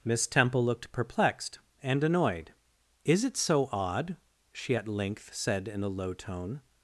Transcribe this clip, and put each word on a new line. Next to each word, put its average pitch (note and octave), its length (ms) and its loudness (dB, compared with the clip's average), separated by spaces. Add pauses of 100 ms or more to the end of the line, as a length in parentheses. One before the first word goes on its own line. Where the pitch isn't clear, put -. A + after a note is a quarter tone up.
Miss A#2 220 2
Temple B2+ 400 4
looked A#2+ 260 -2
perplexed - 680 0 (240)
and C3+ 200 2
annoyed. D3+ 500 2 (520)
'Is F3+ 180 4
it C4+ 140 -2
so C#3 340 2
odd?' G2+ 460 -2 (340)
she - 240 -2
at A2 140 -2
length G#2 460 -4
said G2 340 -2
in G2+ 160 -4
a G2+ 60 -2
low F#2+ 240 -4
tone. F#2 480 -8 (220)